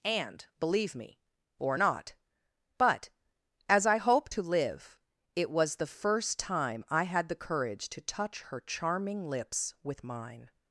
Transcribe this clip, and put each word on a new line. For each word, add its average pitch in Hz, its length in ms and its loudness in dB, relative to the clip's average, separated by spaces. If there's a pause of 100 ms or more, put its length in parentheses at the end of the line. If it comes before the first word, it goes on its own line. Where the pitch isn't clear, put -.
And, 180 420 -4 (140)
believe 185 360 0
me, - 240 -12 (400)
or 135 180 0
not, 170 400 0 (640)
but, 240 320 4 (600)
as 202 160 6
I 220 120 6
hope 247 320 4
to - 140 -4
live, 151 580 -2 (340)
it 175 160 0
was 156 240 2
the 151 120 -2
first - 520 -2
time 135 500 -2
I 160 140 2
had 175 260 0
the 170 60 -2
courage 123 560 -4
to - 100 -10
touch - 420 -6
her 131 180 -10
charming 190 680 -4
lips - 540 -4
with 143 200 -6
mine. 120 480 -12 (200)